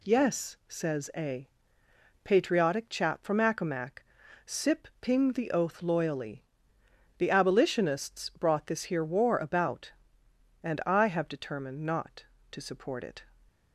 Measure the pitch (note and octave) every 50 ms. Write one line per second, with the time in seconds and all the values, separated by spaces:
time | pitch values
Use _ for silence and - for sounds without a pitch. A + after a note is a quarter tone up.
0 | _ F#3+ A3 B3+ D4 A#3 - - - - - _ _ _ - - - E3 D3+ D3
1 | C#3 - - - D#3+ C#3+ C3 B2+ C#3 _ _ _ _ _ _ _ _ _ _ _
2 | _ _ _ _ _ - G#3 F#3 F3+ - F3+ F3 E3+ E3 F3+ A3+ A3+ _ - -
3 | F#3+ D#3+ - - - - G3+ G#3+ A3 A3+ A3 - F#3 D#3 C#3 B2+ B2 C3+ _ -
4 | _ _ _ _ - - - - _ - - - - C#4 D#4+ - - - _ _
5 | - A#3+ B3+ C4 C4+ C4 A#3+ C4 A#3 - - E3+ E3+ D#3+ - - F3+ E3+ E3+ E3+
6 | E3 D#3+ D3 C3 A#2 G#2+ G#2 - _ _ _ _ _ _ _ _ _ _ _ _
7 | _ _ _ _ F3 D#3 F3+ G3 F#3 F#3+ F#3 A3 D4+ - - B3 G3 D#3 C#3 C#3
8 | - - _ - - - _ - - E3 D#3 D3 _ - E3 - - - F#3 E3
9 | D#3+ D#3 E3+ G3 A#3 A#3+ G#3+ - - C#3+ - F3 F3 C#3+ A#2 - - - - _
10 | _ _ _ _ _ _ _ _ _ _ _ _ - E3 D#3 - - - F#3 G3+
11 | A3 G#3+ E3 F3 - - D3 - - - D3+ C#3 C3+ C3 C3 D3 D#3 D#3 E3 D#3
12 | - - _ - - _ _ _ _ _ - - - - C3+ - - C#3+ C3 B2
13 | D#2+ A#1+ - - - _ _ _ _ _ _ _ _ _